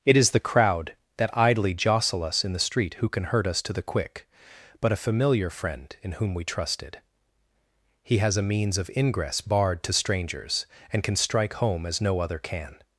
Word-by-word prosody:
It 135 0 +8
is 125 -7 +8
the - - +4
crowd 95 -9 +2 0.2
that - - -1
idly 115 -5 +4
jostle 110 -1 +2
us 80 +1 +1
in 100 -2 -5
the 90 - -5
street 95 +1 0
who 115 -2 -2
can 95 -4 -4
hurt 110 +3 +1
us 90 -3 0
to - - -6
the - - -5
quick, - - -5 0.5
but 115 -1 +2
a - - +2
familiar 115 -2 +1
friend 80 - -8
in 95 - -8
whom 100 +2 -3
we 85 -1 -6
trusted. - - -4 1.0
He 120 -3 +1
has 105 -1 +2
a - - +2
means 100 -1 0
of 95 -3 -4
ingress 135 -1 0
barred 100 -5 +1
to 95 - -2
strangers, 95 -2 0 0.3
and 110 -3 -1
can 100 +2 -1
strike 105 +1 +2
home 100 -9 -1
as 85 -1 -2
no 95 -4 0
other 85 -1 -4
can. - - -9
100 Hz, 200 wpm, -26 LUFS, 90-110 Hz, 1.0 s, It